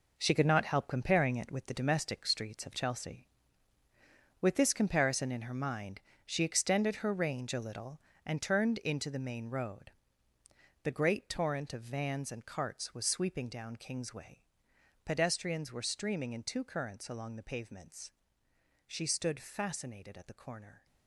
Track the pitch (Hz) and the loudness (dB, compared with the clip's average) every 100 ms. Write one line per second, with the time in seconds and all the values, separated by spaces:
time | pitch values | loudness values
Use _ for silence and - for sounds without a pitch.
0 | _ _ - 160 151 156 - 143 - 127 | _ _ 2 6 6 6 4 0 0 -4
1 | 127 185 135 123 - 131 - 127 135 156 | 4 6 6 0 -4 -8 -4 0 2 2
2 | - - - - 110 107 - - 127 120 | 0 -4 -2 -2 -2 -8 -8 -2 -2 -2
3 | 92 - - _ _ _ _ _ _ _ | -8 -12 -16 _ _ _ _ _ _ _
4 | - - _ _ 185 220 277 - 208 165 | -20 -20 _ _ 4 6 4 4 4 6
5 | 135 131 131 123 117 127 139 113 101 95 | 4 4 0 -2 -4 -4 -2 -4 -6 -10
6 | _ - - - 165 - - 196 214 208 | _ -20 -6 0 2 2 4 4 4 0
7 | 214 190 165 127 123 127 110 107 117 151 | -2 2 0 0 -2 -2 -4 -6 -8 -12
8 | _ _ - 156 - 196 226 226 - 147 | _ _ -2 -2 4 4 4 2 0 0
9 | 147 139 131 117 113 131 117 98 - _ | 0 -2 -2 -4 -2 -2 -2 -4 -16 _
10 | _ _ _ _ - _ - _ 151 139 | _ _ _ _ -20 _ -20 _ -4 4
11 | 156 208 _ - 160 143 143 120 117 139 | 4 4 _ 0 0 0 -4 -8 -4 -2
12 | 143 139 139 113 - - 131 - - 120 | 0 -2 -4 -8 -6 -2 -2 -4 -10 -2
13 | - - 185 151 123 120 113 117 - 127 | -2 2 0 0 -6 -6 -8 -10 -6 -6
14 | 120 107 - - _ _ _ _ _ _ | -6 -10 -14 -20 _ _ _ _ _ _
15 | - 156 170 - 180 160 147 120 - - | -4 2 2 2 0 -2 -4 -4 -4 -2
16 | 208 190 123 117 117 254 - 165 120 98 | -2 0 -2 -4 -4 -4 -4 -4 -6 -8
17 | - 117 113 113 - 127 113 95 82 - | -8 -6 -6 -8 -6 -6 -6 -14 -14 -14
18 | - _ _ _ _ _ _ _ _ - | -16 _ _ _ _ _ _ _ _ -6
19 | 160 - 165 139 - - 202 151 131 104 | -2 0 0 -2 -8 -4 -4 -4 -8 -12
20 | 98 101 - - - 113 104 - _ _ | -14 -16 -16 -14 -12 -12 -14 -20 _ _